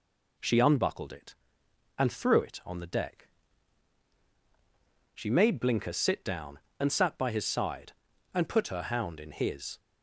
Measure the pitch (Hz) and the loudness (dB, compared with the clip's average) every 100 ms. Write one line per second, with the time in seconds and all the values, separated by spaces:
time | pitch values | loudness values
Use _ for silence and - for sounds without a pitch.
0 | _ _ _ _ - 117 131 139 87 - | _ _ _ _ 2 4 6 4 2 -2
1 | 73 71 - - _ _ _ _ _ - | -12 -12 -18 -20 _ _ _ _ _ -2
2 | 127 - 247 170 - - - 90 85 117 | -2 0 4 4 2 -12 -8 -8 -2 -2
3 | 73 - _ _ _ _ _ _ _ _ | -4 -10 _ _ _ _ _ _ _ _
4 | _ _ _ _ _ _ _ _ _ _ | _ _ _ _ _ _ _ _ _ _
5 | _ - 107 131 226 143 127 113 90 85 | _ -8 0 4 4 4 2 2 -2 -2
6 | - - - 85 73 71 _ _ 143 - | 0 0 -4 -6 -6 -14 _ _ -2 2
7 | 180 - 127 107 - - 95 67 - _ | 0 2 -2 0 -2 -2 -2 -4 -12 _
8 | _ _ _ 185 165 226 - 90 85 120 | _ _ _ -2 2 0 0 -6 -2 -2
9 | 92 78 78 - 120 71 - - _ _ | -2 -6 -12 -2 -2 -2 -12 -14 _ _